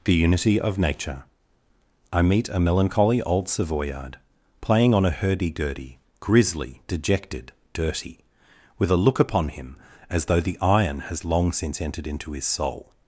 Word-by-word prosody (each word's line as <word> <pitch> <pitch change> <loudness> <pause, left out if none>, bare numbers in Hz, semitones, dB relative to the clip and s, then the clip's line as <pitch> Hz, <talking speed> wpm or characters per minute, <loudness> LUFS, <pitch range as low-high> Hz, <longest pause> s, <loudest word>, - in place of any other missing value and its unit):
The 95 - +3
Unity 90 +6 +3
of 105 -3 -3
Nature 75 -6 -3 0.9
I 85 - +2
meet 100 +6 +2
a 95 - -3
melancholy 95 +6 +3
old 90 0 -1
Savoyard 70 -7 -4 0.4
playing 115 +1 +4
on 95 -1 +4
a 90 - +2
hurdy 95 +3 -1
gurdy, 70 -5 -7 0.2
grisly, 80 - +2
dejected, 95 -6 -3 0.2
dirty, 80 -1 -5 0.5
with - - 0
a - - +6
look 100 +9 +3
upon 95 -9 +2
him 65 -2 -14 0.3
as 85 -3 -1
though 85 -2 +3
the 85 +1 -3
iron 95 -7 +2
has - - -7
long 85 +1 +1
since 80 -4 -4
entered 80 -2 -7
into 75 +1 -8
his 70 -2 -3
soul. - - -3
85 Hz, 155 wpm, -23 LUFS, 75-95 Hz, 0.9 s, a